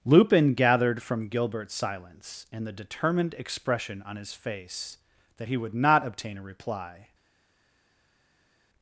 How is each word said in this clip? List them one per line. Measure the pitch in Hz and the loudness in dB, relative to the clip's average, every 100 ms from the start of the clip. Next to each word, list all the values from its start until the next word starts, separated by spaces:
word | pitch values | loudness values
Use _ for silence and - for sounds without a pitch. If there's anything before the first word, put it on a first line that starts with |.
Lupin | 120 160 214 185 147 | 8 8 8 6 4
gathered | 127 123 123 120 117 | 4 4 6 4 0
from | - 117 107 | -4 -6 -4
Gilbert's | 117 120 110 104 | -4 -4 -6 -10
silence | - 104 98 90 87 - - - | -6 -6 -6 -14 -20 -20 -20 -14
and | 113 | -10
the | 110 | -10
determined | 104 104 - 160 175 170 | -10 -14 -4 0 0 -2
expression | 127 127 - - 120 - 98 | -4 -10 -6 -2 -2 -2 -10
on | 101 | -10
his | 104 101 | -12 -12
face | - 120 101 90 - - - _ _ _ _ | -10 -10 -10 -10 -14 -14 -16 _ _ _ _
that | 113 | -6
he | 127 | -4
would | 113 | -4
not | 113 143 151 139 | 0 4 4 2
obtain | - 113 98 | -10 -12 -12
a | |
reply. | 98 92 - 104 87 87 - _ _ _ _ _ _ _ _ _ _ _ _ _ _ _ _ _ | -14 -12 -8 -8 -8 -16 -20 _ _ _ _ _ _ _ _ _ _ _ _ _ _ _ _ _